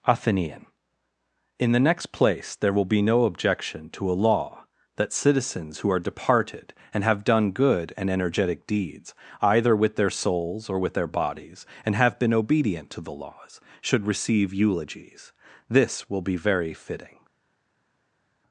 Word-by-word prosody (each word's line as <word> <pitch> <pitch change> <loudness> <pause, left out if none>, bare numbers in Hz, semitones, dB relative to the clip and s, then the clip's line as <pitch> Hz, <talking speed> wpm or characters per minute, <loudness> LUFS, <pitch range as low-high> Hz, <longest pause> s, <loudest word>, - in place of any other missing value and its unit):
ATHENIAN: 100 -9 0 0.9
In 120 -1 +2
the 120 - +4
next 165 +6 +2
place - - 0
there 100 -1 +1
will 100 -2 +1
be 105 -1 +3
no 115 +3 +4
objection 80 -5 -2
to 95 - -4
a 90 - 0
law, 110 +3 0 0.3
that - - -2
citizens 125 - 0
who 100 - +1
are 95 - +2
departed 85 - -1 0.2
and 105 - -2
have 110 -2 +2
done 110 -3 +3
good 95 -6 +1
and 95 -1 -3
energetic 90 -1 -1
deeds, 100 -7 -5 0.3
either 115 +3 +5
with 110 0 +1
their 100 -2 +3
souls 90 +5 -3
or 95 -1 -1
with 90 - -3
their - - -1
bodies, - - -5 0.2
and 105 -2 0
have 125 -1 +4
been 115 -2 +2
obedient 110 - +1
to - - -11
the - - -11
laws, 70 -1 -15 0.2
should 105 - 0
receive 105 -1 0
eulogies; 100 -2 -3 0.3
this - - +2
will 100 -1 -3
be 90 0 -2
very 85 -3 0
fitting. - - -12
100 Hz, 155 wpm, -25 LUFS, 90-110 Hz, 0.9 s, either